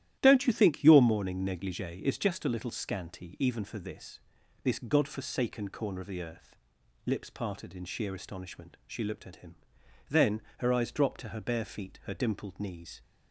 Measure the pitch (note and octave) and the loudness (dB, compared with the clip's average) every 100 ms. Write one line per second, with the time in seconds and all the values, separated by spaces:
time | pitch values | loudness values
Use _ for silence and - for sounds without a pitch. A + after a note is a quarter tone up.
0 | _ _ C4+ C4+ - - F#3+ - C#3+ D3+ | _ _ 6 8 4 6 4 8 10 10
1 | A#2+ G#2+ F#2+ F#2 F#2+ F2+ F#2+ F2 F2 F2 | 10 4 0 -2 -2 -2 -4 -6 -8 -4
2 | C#3 - F#3+ E3+ C#3 A#2 B2 - - G2+ | -4 0 -2 0 -4 -2 -6 -8 -6 -6
3 | E2+ - F2 - C3 A#2 G2+ G#2 F2 D2+ | -6 -12 -14 -2 -2 0 -6 -8 -10 -12
4 | - - _ _ _ _ C3 A#2 A2+ C#3+ | -16 -20 _ _ _ _ -4 -4 0 0
5 | C#3+ - - - A#2 - G2+ - G#2+ F#2+ | 0 -6 -8 -4 -4 -4 -8 -4 -6 -4
6 | F#2 F2+ E2 E2+ - _ _ _ _ _ | -6 -6 -8 -12 -20 _ _ _ _ _
7 | - B2+ - - A2 G2 G2 F#2+ F2+ - | -4 -4 -6 -6 -6 -6 -10 -10 -10 -6
8 | G#2 F#2+ - F#2+ F2+ - E2+ - _ - | -4 -4 -8 -10 -10 -14 -18 -20 _ -6
9 | G#2+ G#2+ - - E2+ F2 _ _ - - | -6 -6 -12 -16 -18 -20 _ _ -20 -20
10 | - D3+ B2 G#2+ - - B2 B2 A#2 - | -2 2 2 0 -8 -4 0 2 0 0
11 | C#3+ - A2+ G#2+ G2+ A#2+ A2 - F#2+ - | 0 0 -10 -6 -2 -2 -4 -8 -10 -10
12 | - G2 A#2+ G2+ G2+ - G2+ E2 E2+ - | -10 -2 -2 -2 -8 -6 -8 -8 -14 -18
13 | _ _ _ | _ _ _